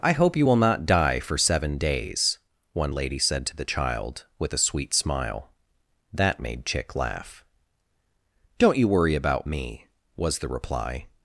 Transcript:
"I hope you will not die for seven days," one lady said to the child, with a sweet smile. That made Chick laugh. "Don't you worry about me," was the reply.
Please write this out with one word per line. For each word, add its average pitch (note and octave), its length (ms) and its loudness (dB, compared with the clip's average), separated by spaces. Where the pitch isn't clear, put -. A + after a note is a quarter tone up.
"I E3+ 100 4
hope F3 220 4
you D3 120 4
will B2+ 100 6
not A2+ 300 2
die D2+ 340 4
for D2+ 160 -4
seven D2+ 400 0
days," C#2+ 600 -2
one D2+ 220 -2
lady C2+ 260 -4
said C2 280 -2
to - 100 -10
the C#2 80 -6
child, B1 640 -4
with D2+ 160 -2
a - 140 0
sweet C#2 260 -4
smile. B1+ 560 -4
That F#2+ 260 2
made A#1+ 280 -8
Chick - 280 -6
laugh. - 500 -6
"Don't F#3+ 180 6
you B2 80 6
worry E2+ 300 4
about C#2 320 0
me," C2 420 -8
was E2 220 -2
the B1+ 100 -6
reply. B1 560 -6